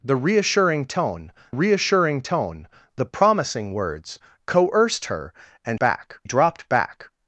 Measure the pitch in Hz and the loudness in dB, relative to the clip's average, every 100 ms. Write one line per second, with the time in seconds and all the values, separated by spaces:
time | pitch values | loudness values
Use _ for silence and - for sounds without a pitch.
0 | 117 135 147 214 196 208 185 151 135 185 | 0 0 2 0 2 2 2 0 -4 -4
1 | 139 85 80 _ _ 120 202 190 - 190 | -4 -4 -12 _ _ -2 2 2 2 2
2 | 165 143 - 170 98 80 78 _ _ - | 2 0 -2 -4 -4 -8 -18 _ _ -8
3 | 131 - 202 214 139 123 104 98 90 78 | -6 2 4 4 -2 -6 -6 -4 -4 -6
4 | - - _ _ - 180 180 214 226 - | -12 -20 _ _ 0 2 4 2 2 0
5 | - 85 73 _ - _ - 113 123 - | -6 -8 -8 _ -20 _ -8 0 0 0
6 | - - - 123 165 - - 123 - - | -8 -20 -4 2 2 0 -2 -2 -2 -10
7 | - _ | -20 _